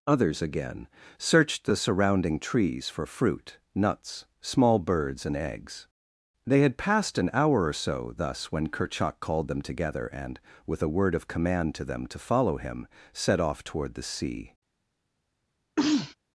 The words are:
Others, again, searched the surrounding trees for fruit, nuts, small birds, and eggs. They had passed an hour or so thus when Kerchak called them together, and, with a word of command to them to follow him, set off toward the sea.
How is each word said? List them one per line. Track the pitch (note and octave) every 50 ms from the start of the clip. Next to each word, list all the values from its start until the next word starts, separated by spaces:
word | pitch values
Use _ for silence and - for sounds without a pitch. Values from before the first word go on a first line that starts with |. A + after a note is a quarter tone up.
| _
Others, | - D3 B2+ A2+ D#2+ D2 -
again, | E2+ D#2 C#2+ D#2 C#2 B1 A1 A1 A#1+ - _ - - - -
searched | _ - - - E3 D3+ - - - _
the | - G#2+
surrounding | - - - G2 F#2 G2+ G2 G2+ F#2+ E2+ E2+ D#2 D2+
trees | - - - B2 G2+ D#2 B1 C2 - -
for | - - D#2
fruit, | - - - C#3 G2+ C#2 - _ - - _ _ _ _
nuts, | G2 G2+ G2+ - _ - - - - - _ _ _
small | - - - C#3 B2+ A#2 A2+ G#2+
birds, | E2 G2 F2+ D#2+ D2 C2+ C2+ C#2 -
and | D#2 C#2+
eggs. | C#2 D#2 C2+ A1+ G1+ - - - - - _ _ _ _ _ _ _ _ _ _ _ _
They | A#2 C3+ C#3
had | C#3+ C#3 B2
passed | - - G3+ G#3 A3 G3 - -
an | - F2+ F2 -
hour | B2 D3+ D#3 C#3+ A2 E2+
or | D2+ D2
so | - - F2 D2 B1+ A#1+ A#1 A#1
thus | C2+ E2 C#2 C2 - - -
when | - D#2 D#2
Kerchak | D2+ - - F2+ - - - G2 D2+ - _
called | - - D#2+ D#2+ D#2
them | C2+ C#2 C2+
together, | - - B1+ - E2+ D#2 C#2 C2 A#1
and, | - - C2+ C#2 B1+ B1+ - _ - - - _
with | - D#2+ -
a | E2+ D#2
word | D#2 F#2 G2 F#2+ E2+
of | D#2+ -
command | - - E2+ E2 F2 F2+ F2 E2 D#2 D2
to | - C#2+
them | C2 C2 B1 B1+
to | - -
follow | - - - A#2+ B2+ C3 G2 D2
him, | C2+ - C2 A#1+ B1 A1 - _ - - - _
set | - - - G2+ E2+
off | E2+ D2+ C#2+ - -
toward | - - D#2+ C#2+ B1+ A#1
the | B1+
sea. | B1 - - - - C2+ A#1 A1+ - - _ _ _ _ _ _ _ _ _ _ _ _ _ _ _ _ _ _ _ _ _ _ _ _ _ D#4 C#4 D4+ D4+ B3 D3+ - - _ _ _ _